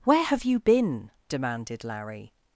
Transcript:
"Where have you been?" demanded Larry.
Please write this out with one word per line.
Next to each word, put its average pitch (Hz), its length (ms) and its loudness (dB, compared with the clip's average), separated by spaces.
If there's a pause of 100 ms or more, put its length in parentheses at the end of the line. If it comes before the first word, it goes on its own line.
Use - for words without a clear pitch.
"Where 311 200 4
have 277 240 0
you 247 140 2
been?" 202 500 2 (180)
demanded 120 560 -6
Larry. 107 480 -10 (240)